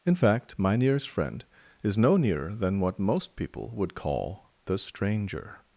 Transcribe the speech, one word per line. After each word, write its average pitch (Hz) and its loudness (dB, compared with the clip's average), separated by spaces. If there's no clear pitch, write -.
In 175 4
fact, 113 2
my 95 4
nearest 135 2
friend 67 -4
is 101 2
no 123 6
nearer 95 0
than 98 0
what 92 0
most 113 -2
people - -8
would 98 -4
call 71 -6
the 95 -2
stranger. 101 -4